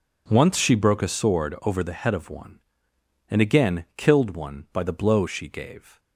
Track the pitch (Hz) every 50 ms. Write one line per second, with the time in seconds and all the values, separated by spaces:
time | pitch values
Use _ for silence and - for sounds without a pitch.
0 | _ _ _ _ _ - 110 113 147 185 185 - - - 127 107 104 107 104 -
1 | 104 92 - - - 113 92 82 76 73 - - - 110 95 92 87 87 87 -
2 | - 120 104 85 73 - 73 71 - - - _ _ _ _ _ _ _ _ _
3 | _ _ _ _ _ _ 110 107 110 104 143 151 135 95 87 85 80 _ _ -
4 | - 156 151 143 127 101 92 85 76 71 71 71 - _ _ 92 90 90 85 -
5 | 101 107 110 107 90 80 - - - - - - 71 - - - _ - _ _
6 | _ _ _